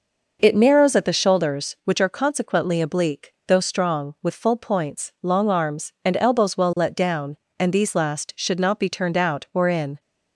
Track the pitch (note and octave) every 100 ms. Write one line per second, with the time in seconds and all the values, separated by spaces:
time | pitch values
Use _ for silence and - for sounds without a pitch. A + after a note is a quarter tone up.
0 | _ _ _ _ G#3+ G#3 A#3+ C#4+ C#4+ G#3
1 | F3 E3+ G3 F#3+ D#3 C#3+ - - - F#3
2 | F#3+ - C#4 C#4+ A#3 F3 E3+ E3+ D#3 F3+
3 | E3+ C#3+ - _ - F#3 F3+ - F3+ D3+
4 | C#3+ - E3+ - A3+ A#3 - G3 D3+ -
5 | - _ F3+ F#3 G#3+ F3+ D#3 D3+ - _
6 | F#3 - A#3 B3 G3 - F3+ F3 E3 -
7 | F3+ D#3+ C#3+ D3 _ _ F#3 G3 G#3 F3
8 | D3+ D3 - - - F3 F#3 G#3 F#3+ -
9 | F3+ E3+ F3 C#3+ - F3+ F3+ F3 C#3+ D3
10 | _ _ _